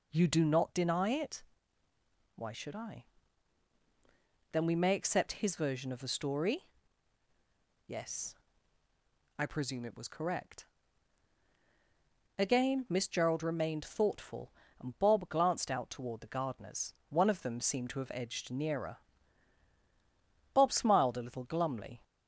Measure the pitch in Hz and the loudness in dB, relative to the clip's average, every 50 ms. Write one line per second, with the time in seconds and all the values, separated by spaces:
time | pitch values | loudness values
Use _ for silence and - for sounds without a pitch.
0 | _ _ - 156 175 160 - 160 160 151 156 165 - - _ 180 175 170 170 175 | _ _ 2 4 4 6 6 4 6 6 6 4 4 2 _ 0 0 2 2 2
1 | 190 214 254 311 302 - - - - _ _ _ _ _ _ _ _ _ _ _ | 0 0 0 -2 -2 -6 -8 -14 -16 _ _ _ _ _ _ _ _ _ _ _
2 | _ _ _ _ _ _ _ - 113 110 107 - - 147 143 208 233 220 131 117 | _ _ _ _ _ _ _ -10 -8 -8 -8 -8 -10 -10 -10 -10 -10 -10 -12 -14
3 | - _ _ _ _ _ _ _ _ _ _ _ _ _ _ _ _ _ _ _ | -16 _ _ _ _ _ _ _ _ _ _ _ _ _ _ _ _ _ _ _
4 | _ _ _ _ _ _ _ _ _ _ - 160 165 165 170 170 180 185 196 - | _ _ _ _ _ _ _ _ _ _ -2 0 2 2 2 4 4 2 2 2
5 | - - - 196 - - - - - 196 - - 160 139 131 127 135 131 127 120 | 0 2 2 2 2 0 -4 -4 -4 -4 -2 -2 -2 -2 -2 -2 -4 -6 -6 -6
6 | 135 127 - - - 139 139 143 160 196 269 381 - _ _ _ _ _ _ _ | -6 -6 -6 -4 -2 -2 0 0 0 0 0 -2 -6 _ _ _ _ _ _ _
7 | _ _ _ _ _ _ _ _ _ _ _ _ _ _ _ _ _ - - 113 | _ _ _ _ _ _ _ _ _ _ _ _ _ _ _ _ _ -10 -10 -10
8 | 113 - - - - - - _ _ _ _ _ _ _ _ _ _ _ _ _ | -8 -8 -10 -8 -10 -10 -14 _ _ _ _ _ _ _ _ _ _ _ _ _
9 | _ _ _ _ _ _ _ - 147 139 - 160 139 123 135 123 120 117 - 117 | _ _ _ _ _ _ _ -6 -6 -4 -2 -4 -4 -4 -6 -6 -8 -10 -10 -12
10 | 110 - - - 151 170 180 - - _ - - - _ _ _ _ _ _ _ | -14 -14 -10 -6 -4 -2 -2 -4 -6 _ -20 -20 -20 _ _ _ _ _ _ _
11 | _ _ _ _ _ _ _ _ _ _ _ _ _ _ _ _ _ _ _ _ | _ _ _ _ _ _ _ _ _ _ _ _ _ _ _ _ _ _ _ _
12 | _ _ _ _ _ _ _ - 196 190 247 254 254 269 269 262 247 - 170 185 | _ _ _ _ _ _ _ -2 2 4 4 4 4 2 0 -2 -2 0 0 0
13 | - - - 180 165 165 165 160 160 165 165 165 160 160 160 151 - - - - | 0 0 0 2 4 4 2 2 0 -2 0 0 -2 -2 -2 -4 -6 -8 -2 0
14 | 214 202 - - - - - 120 120 - _ - - - _ _ - 127 120 _ | 0 0 0 -4 -12 -10 -10 -10 -10 -12 _ -20 -20 -20 _ _ -12 -12 -4 _
15 | 196 208 220 202 180 - - 156 170 180 170 - - - 131 127 117 - - - | 4 4 4 4 2 -4 0 2 2 2 2 0 -4 -4 -4 -4 -4 -8 -10 -8
16 | 127 123 113 110 - - - 131 135 135 127 - - - - - - - _ _ | -6 -6 -6 -8 -10 -8 -6 -4 -4 -4 -6 -8 -14 -12 -8 -8 -8 -8 _ _
17 | _ _ 139 160 185 214 202 - - 127 117 120 - - - 131 123 123 - 135 | _ _ 2 4 4 4 2 0 -4 -6 -4 -2 -2 -2 -2 -2 -4 -4 -6 -6
18 | 131 - - 131 123 113 - - - - 127 135 151 156 151 127 95 82 104 - | -6 -6 -6 -8 -8 -6 -8 -8 -6 -6 -4 -2 -2 0 -2 -2 -4 -6 -8 -12
19 | _ _ _ _ _ _ _ _ _ _ _ _ _ _ _ _ _ _ _ _ | _ _ _ _ _ _ _ _ _ _ _ _ _ _ _ _ _ _ _ _
20 | _ _ _ _ _ _ _ _ _ _ _ 269 277 254 - - - 220 202 175 | _ _ _ _ _ _ _ _ _ _ _ 6 6 6 6 0 4 6 6 6
21 | 139 127 117 123 117 123 - 135 127 - 160 165 170 156 131 107 98 - 117 113 | 6 4 2 -2 -8 -6 -8 -10 -8 -4 -2 0 0 0 -2 -4 -8 -10 -14 -16
22 | _ _ _ _ _ | _ _ _ _ _